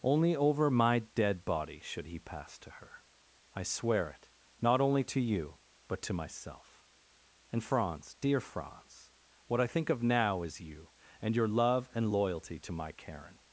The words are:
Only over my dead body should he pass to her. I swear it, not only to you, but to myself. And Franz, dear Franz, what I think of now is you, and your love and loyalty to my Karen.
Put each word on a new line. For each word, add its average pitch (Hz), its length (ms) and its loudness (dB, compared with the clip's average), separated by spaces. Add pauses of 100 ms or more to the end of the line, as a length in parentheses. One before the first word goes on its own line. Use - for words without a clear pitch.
Only 160 320 4
over 147 360 4
my 120 280 6
dead 104 460 0
body 78 340 -2
should 73 280 -10
he 85 100 -8
pass - 420 -12
to - 120 -20
her. - 320 -20 (500)
I 95 100 -6
swear 101 460 0
it, - 220 -20 (280)
not 120 220 4
only 139 240 4
to - 140 -2
you, 98 400 -2 (280)
but 95 160 -4
to - 100 -4
myself. - 720 -10 (680)
And 117 120 -4
Franz, 92 520 -2
dear 139 240 0
Franz, - 720 -12 (340)
what 120 160 0
I 123 60 2
think 160 220 -2
of 127 120 0
now 117 400 2
is 82 200 -8
you, 78 300 -14 (300)
and 110 140 0
your 113 120 4
love 120 460 2
and 113 200 0
loyalty 92 480 0
to - 120 -10
my 80 220 -6
Karen. 80 460 -16 (140)